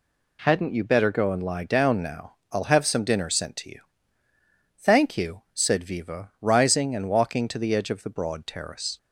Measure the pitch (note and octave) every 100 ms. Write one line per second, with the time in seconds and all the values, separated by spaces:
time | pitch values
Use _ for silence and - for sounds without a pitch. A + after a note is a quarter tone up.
0 | _ _ _ _ D3 D#3+ D#3+ A2+ G2+ B2
1 | G#2+ G#2+ G2+ F#2 F2+ F2+ F2 B2 C#3 G#2+
2 | E2 D#2 - _ _ G2+ F#2 D3+ D3 B2
3 | G#2+ G#2+ E2 - F#2 - - - _ _
4 | _ _ _ _ _ _ _ _ - A#3
5 | D4+ - E2+ F#2 _ - - G2 F2 F2
6 | D#2+ E2+ G2+ _ G#2+ A#2 C3 D3 C#3 A#2
7 | F#2+ G#2+ A2+ B2 A#2 A#2 A2 G#2+ G2 G2+
8 | G#2 G2 E2+ D#2+ - F2+ D#2+ D#2+ - -
9 | _